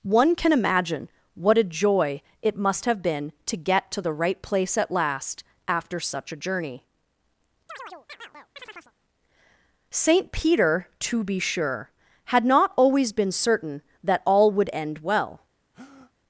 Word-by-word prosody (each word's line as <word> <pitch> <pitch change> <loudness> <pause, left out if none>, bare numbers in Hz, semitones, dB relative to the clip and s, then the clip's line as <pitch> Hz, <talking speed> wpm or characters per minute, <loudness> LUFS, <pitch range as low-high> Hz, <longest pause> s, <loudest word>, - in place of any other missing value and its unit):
One 240 - +4
can 330 -1 +2
imagine 180 - +1 0.3
what 215 +6 +4
a - - +5
joy 175 -5 0 0.2
it 215 -2 -1
must 195 +1 -1
have 235 -6 -1
been 150 -3 -3
to - - -3
get 190 +4 0
to 200 - -4
the 170 -4 -3
right 170 +4 -2
place 190 -2 -1
at 215 - 0
last 150 -7 -3 0.2
after 170 +1 -3
such 140 -2 -6
a 160 - -10
journey. 155 -5 -6 3.1
Saint 335 +4 +2
Peter, 185 - +2
to 235 -2 -1
be 195 -2 -4
sure, 185 - -3 0.4
had 245 -1 +3
not 285 +10 +5
always 265 -2 +4
been 200 -2 -1
certain 160 -8 -1 0.2
that 190 -2 0
all 205 +2 +6
would 205 0 0
end 155 0 -6
well. 195 +7 -2
190 Hz, 135 wpm, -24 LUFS, 165-220 Hz, 3.1 s, all